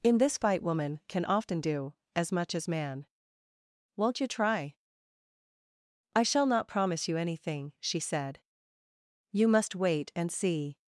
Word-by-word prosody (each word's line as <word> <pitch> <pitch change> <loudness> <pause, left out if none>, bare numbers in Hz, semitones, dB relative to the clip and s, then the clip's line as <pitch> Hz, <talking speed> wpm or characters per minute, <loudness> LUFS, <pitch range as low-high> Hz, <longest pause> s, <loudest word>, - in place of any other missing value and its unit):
In 235 0 +7
this 265 +3 +4
fight 200 -5 +2
woman 155 -3 -1
can 180 -3 -2
often 190 -2 +1
do 145 -3 -2 0.2
as 170 0 0
much 175 -1 -1
as 165 -2 -3
man. 145 -5 -4 0.9
Won't 230 +4 +2
you 270 - 0
try?" 210 - 0 1.4
"I 225 - +7
shall 280 +5 +4
not 235 -4 +2
promise 185 -6 0
you 165 -1 0
anything," 160 -4 -4
she 170 - -1
said. 140 -3 -3 0.9
"You 220 +2 +4
must 220 -2 +4
wait 175 -6 0
and 170 -1 -2
see." 155 -7 -1
170 Hz, 150 wpm, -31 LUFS, 155-215 Hz, 1.4 s, In